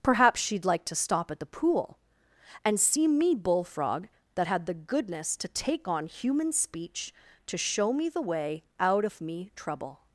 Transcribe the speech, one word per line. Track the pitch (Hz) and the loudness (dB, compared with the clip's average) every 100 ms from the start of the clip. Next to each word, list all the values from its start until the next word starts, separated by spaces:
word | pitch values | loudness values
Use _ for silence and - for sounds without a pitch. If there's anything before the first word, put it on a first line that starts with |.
Perhaps | - 233 240 240 | 4 6 6 4
she'd | - 208 | -4 -2
like | 180 170 | 0 0
to | - | -2
stop | 160 - 170 - | -4 0 -2 -2
at | 151 | -8
the | 147 | -10
pool | - 330 285 - - _ _ _ _ - - | 0 2 2 -2 -12 _ _ _ _ -20 -2
and | 214 208 | 0 2
see | - 294 320 | 2 4 4
me | 294 339 | 4 4
bullfrog | 269 180 180 175 - 135 135 202 _ _ - | 2 2 2 0 -2 0 -2 -6 _ _ -2
that | 175 | 0
had | 185 170 | 0 -2
the | |
goodness | 165 156 285 208 160 160 - | -8 -2 -2 -2 -6 -6 -6
to | 185 | -6
take | - - 320 - | -4 -2 -2 -2
on | 160 156 | -4 -4
human | - 247 285 320 | -4 -2 0 0
speech | - - 165 170 - - _ - _ - | -2 -4 -8 -10 -10 -12 _ -20 _ -8
to | 175 | -6
show | - - 208 | -2 0 0
me | 277 330 | 0 -2
the | 339 | -2
way | 220 160 147 156 _ - | -2 -2 -4 -6 _ 0
out | 185 202 208 | 2 2 0
of | - | -4
me | 160 170 190 - | -8 -8 -10 -10
trouble. | - 147 143 139 _ | -8 -6 -8 -12 _